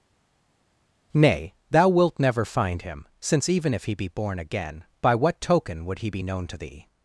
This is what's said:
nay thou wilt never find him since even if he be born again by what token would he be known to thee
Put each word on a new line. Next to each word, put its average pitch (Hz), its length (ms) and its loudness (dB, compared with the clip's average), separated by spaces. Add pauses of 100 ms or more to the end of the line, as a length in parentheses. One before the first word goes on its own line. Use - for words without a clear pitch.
(1120)
nay 95 420 4 (140)
thou 170 200 6
wilt 175 320 2
never 117 240 2
find 90 380 -4
him 76 220 -12 (140)
since - 300 0
even 165 240 0
if 98 120 -6
he 107 100 -2
be 98 120 -6
born 98 320 -6
again 82 460 -8 (160)
by 120 140 4
what 139 260 0
token 87 440 0
would 92 140 -6
he 113 100 -4
be 95 140 -6
known 92 280 -4
to - 100 -12
thee 78 320 -14 (160)